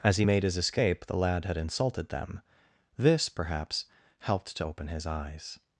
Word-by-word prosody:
As 105 -2 +6
he 105 - +5
made 100 -1 +5
his 90 -2 +1
escape 90 -1 +2
the - - -3
lad 90 0 +1
had 90 -3 -2
insulted 80 +11 -1
them. - - -7 0.6
This, 155 +5 +6
perhaps, 80 -3 -3 0.3
helped - - -2
to - - -2
open 75 -1 -6
his 80 0 -6
eyes. 80 0 -7
90 Hz, 175 wpm, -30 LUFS, 80-100 Hz, 0.6 s, As